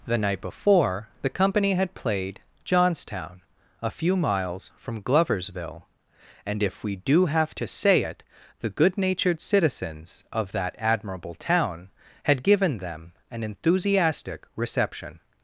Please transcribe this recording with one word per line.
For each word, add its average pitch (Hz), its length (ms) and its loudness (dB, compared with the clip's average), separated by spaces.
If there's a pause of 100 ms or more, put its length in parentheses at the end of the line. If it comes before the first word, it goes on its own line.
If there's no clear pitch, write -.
The 117 140 -2
night 101 240 -2
before, 107 680 0 (120)
the - 80 -2
company 196 460 0
had 180 180 -2
played 95 480 -4 (220)
Johnstown 107 800 -2 (420)
(a 113 80 -2
few 180 260 0
miles 98 580 -2
from 113 280 -8
Gloversville), 90 800 -2 (600)
and 104 200 -2
if - 200 -2
we 101 120 -2
do 147 320 2
have 156 280 0
to 113 120 -4
say 185 340 4
it, 87 240 -6 (380)
the 110 80 -2
good 175 260 4
natured 185 460 0
citizens 87 920 0
of 107 200 -2
that 92 260 -4
admirable 101 560 -2
town 95 560 -2 (340)
had 135 200 0
given 190 340 2
them 85 340 -10 (180)
an 113 140 -6
enthusiastic 170 1000 0 (100)
reception. - 640 -2 (240)